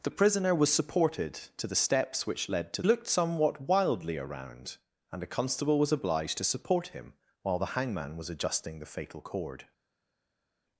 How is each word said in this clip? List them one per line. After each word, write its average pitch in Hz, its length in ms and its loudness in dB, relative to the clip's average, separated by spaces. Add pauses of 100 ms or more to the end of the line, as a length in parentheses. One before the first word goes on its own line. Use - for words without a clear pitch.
The - 80 0
prisoner 196 440 4
was 147 180 6
supported 90 640 2 (220)
to - 100 -6
the 98 80 -4
steps - 500 2
which - 240 -2
led 87 240 -2
to - 120 -4
looked 240 220 2
somewhat 165 560 2
wildly 127 560 2
around, 65 580 -8 (340)
and 90 120 -6
a 90 40 -6
constable 143 520 0
was 147 120 2
obliged 80 460 0
to - 140 -2
support - 380 0
him 60 260 -12 (260)
while 90 180 0
the 98 220 -2
hangman 82 380 -4
was 80 100 -8
adjusting 80 500 -4
the 76 140 -12
fatal 78 300 -8
cord. 76 460 -8 (1120)